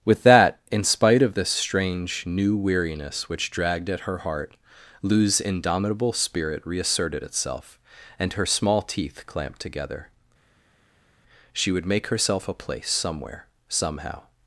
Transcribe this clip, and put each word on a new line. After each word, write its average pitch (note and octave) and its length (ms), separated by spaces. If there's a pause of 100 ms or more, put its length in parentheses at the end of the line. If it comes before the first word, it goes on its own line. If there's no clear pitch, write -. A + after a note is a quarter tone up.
With G#2+ 200
that, A#2+ 360 (120)
in G#2 120
spite A#2 380
of A#2 140
this F#2+ 140
strange, F2+ 760
new G2 320
weariness E2+ 720
which - 220
dragged F2 380
at F#2 120
her F#2 180
heart, D#2 360 (480)
Lou's G#2 360
indomitable G2+ 760
spirit D#2 520
reasserted E2+ 580
itself, - 560 (400)
and F#2 160
her G2 120
small G#2 360
teeth - 440
clamped - 340
together. - 500 (1400)
She - 200
would F2+ 140
make G2+ 220
herself G#2 400
a F#2 60
place - 360
somewhere, - 580 (200)
somehow. - 600 (180)